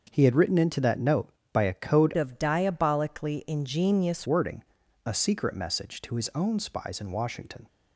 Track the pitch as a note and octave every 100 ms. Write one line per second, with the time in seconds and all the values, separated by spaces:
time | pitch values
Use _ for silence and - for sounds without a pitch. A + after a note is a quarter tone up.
0 | - - C3 B2+ F3+ F3+ E3 D3 B2+ G#2+
1 | B2 C#3+ - _ _ A2 G2+ F#2 - D3+
2 | D#3 F3 C3+ B2 D3+ D#3+ F#3+ E3+ D#3 D3
3 | D3+ - D3+ D3 - D3+ C#3 D3 F#3+ G3+
4 | F3 E3+ - E3 F#2+ G#2 _ _ _ _
5 | A#2 - - G#3 - G2 E2+ - - -
6 | - A#2 A2 D3+ G3+ A3 - - - F#2
7 | G2+ F#2+ A#2 - - - - _ _